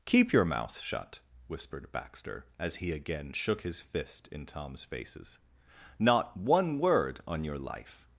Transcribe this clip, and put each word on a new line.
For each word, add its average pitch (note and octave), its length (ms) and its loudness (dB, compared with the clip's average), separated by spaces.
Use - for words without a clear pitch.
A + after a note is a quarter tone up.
"Keep B3 280 6
your G#2 120 8
mouth A#1+ 340 -2
shut!" - 400 -6
whispered - 440 -10
Baxter, - 540 -8
as E2+ 180 0
he F2 160 -2
again D2 400 -4
shook - 300 -2
his E2+ 180 -4
fist - 520 -8
in D2 140 -10
Tom's C#2 380 -10
faces. - 560 -10
"Not A#2 400 4
one D3+ 400 2
word C3+ 480 2
on D#2+ 180 -4
your D2 140 -4
life!" - 500 -10